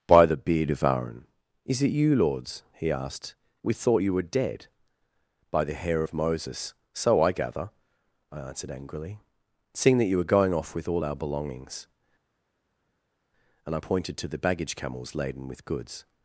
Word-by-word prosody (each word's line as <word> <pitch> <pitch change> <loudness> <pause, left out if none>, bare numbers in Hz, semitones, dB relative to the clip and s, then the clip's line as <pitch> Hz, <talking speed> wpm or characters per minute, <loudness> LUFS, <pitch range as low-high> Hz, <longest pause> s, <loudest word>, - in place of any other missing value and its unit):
"By 85 -1 +12
the 80 -2 0
beard 80 0 +1
of 75 - -3
Aaron! 60 -3 0 0.4
is 130 0 -1
it 140 - +4
you, 150 0 +4
lords?" 65 - 0
he 80 0 -2
asked. 70 -1 -6 0.3
"We - - +1
thought - - +3
you 95 -1 +1
were 90 - +2
dead." 85 - -3 0.8
"By 75 - +2
the 75 0 -5
hair 80 0 -1
of 80 +1 -3
Moses! 80 0 -3 0.2
so - - +4
I - - +5
gather," - - -5 0.6
I 75 - -11
answered 70 0 -9
angrily, 75 +9 -10 0.6
"seeing 130 -1 +6
that 115 - +4
you 95 - +2
were 90 - +2
going 95 +1 +5
off 80 -2 -4
with 85 - -6
all 85 -2 0
our 75 -1 -3
belongings," 70 -3 -7 1.8
and 80 - -4
I - - -1
pointed 90 +2 -2
to - - -5
the - - -7
baggage 90 -5 -1
camels 60 -2 -9
laden 65 -2 -5
with 60 - -13
goods. - - -7
80 Hz, 175 wpm, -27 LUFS, 70-90 Hz, 1.8 s, By